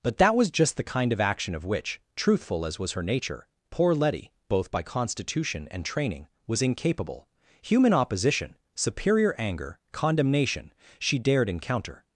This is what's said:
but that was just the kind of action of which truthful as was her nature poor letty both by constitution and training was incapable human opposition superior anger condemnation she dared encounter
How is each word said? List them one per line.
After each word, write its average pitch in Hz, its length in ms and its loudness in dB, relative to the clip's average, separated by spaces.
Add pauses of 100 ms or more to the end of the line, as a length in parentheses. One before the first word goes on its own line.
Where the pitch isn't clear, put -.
but 123 140 -2
that 214 180 6
was 233 140 4
just - 280 2
the - 60 -6
kind 123 300 0
of 104 80 0
action 101 320 0
of 80 120 -6
which - 360 -6 (140)
truthful 95 500 0
as 80 140 -6
was 95 140 -4
her 90 100 -4
nature 87 440 -4 (220)
poor 175 240 2
letty 147 380 -2 (180)
both 95 220 2
by 92 100 -2
constitution 110 880 -4
and 90 160 -8
training 92 420 -4 (200)
was 113 140 0
incapable 120 640 -2 (340)
human 240 320 4
opposition 120 640 0 (180)
superior 208 640 0
anger 87 400 -4 (140)
condemnation 143 840 2 (240)
she - 220 0
dared 131 300 4
encounter 92 540 -4 (120)